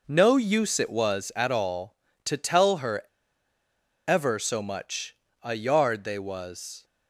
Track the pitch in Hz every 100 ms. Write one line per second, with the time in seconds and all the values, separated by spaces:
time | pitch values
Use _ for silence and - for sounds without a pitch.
0 | - 151 214 269 214 220 208 - 117 113
1 | 107 98 - 107 123 120 95 90 98 _
2 | _ _ - 143 - 175 196 185 131 104
3 | - _ _ _ _ _ _ _ _ _
4 | - 175 143 107 - 113 101 95 - -
5 | - _ _ _ 117 113 113 156 131 110
6 | 104 101 98 92 90 87 - - _ _